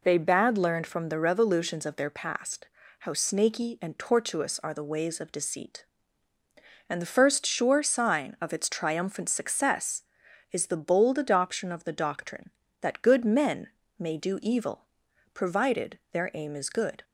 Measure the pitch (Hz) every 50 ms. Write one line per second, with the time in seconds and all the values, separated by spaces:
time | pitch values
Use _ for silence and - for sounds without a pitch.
0 | _ 185 175 175 156 180 180 185 214 247 233 202 175 170 170 165 160 - - 175
1 | 165 160 156 160 160 165 180 202 226 214 180 170 170 - 175 156 - 151 147 -
2 | 143 147 _ - - 160 - - - - - - - _ _ _ - - _ _
3 | - 180 156 - - - 202 196 214 226 220 - 240 233 226 - 175 165 156 -
4 | - - 240 233 226 - - 165 - 160 - - - 156 151 151 151 143 156 156
5 | 160 165 160 - 165 - - 151 139 - - - - - _ - _ _ _ _
6 | _ _ _ _ _ _ _ _ _ _ _ - _ - - - _ _ 170 175
7 | 170 - - - 262 285 277 - - - - - 240 247 277 294 294 - - -
8 | 240 220 170 151 135 - - _ 175 165 170 160 - - - - - 156 156 170
9 | 180 196 - - 175 - - - - - - - 285 277 208 - - - - -
10 | _ _ _ _ _ - - - _ _ - 175 - - 180 165 147 - 180 190
11 | 220 254 269 294 277 254 202 180 180 - - - - 180 175 165 - 170 151 -
12 | 165 147 143 - - - - - - - _ _ _ _ _ _ - 151 - -
13 | - 226 262 254 233 208 214 277 294 226 160 - - - _ _ _ _ _ _
14 | 175 165 160 151 - 190 190 - - 208 240 240 - 131 - _ _ _ _ _
15 | _ _ _ _ _ _ _ - 196 180 170 196 240 277 240 - 107 - - _
16 | _ _ - 170 175 - - 156 151 147 147 143 135 - - 226 220 160 - -
17 | - _